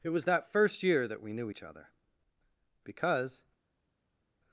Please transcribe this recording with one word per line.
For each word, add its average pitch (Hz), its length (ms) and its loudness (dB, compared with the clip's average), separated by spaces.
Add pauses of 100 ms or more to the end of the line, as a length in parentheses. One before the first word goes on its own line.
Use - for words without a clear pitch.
It 165 60 -4
was 165 160 0
that 175 240 0
first 208 340 2
year 156 240 4
that 107 140 -8
we 107 120 -10
knew 113 180 -6
each 104 160 -10
other. 76 280 -18 (920)
Because 131 640 -2 (1080)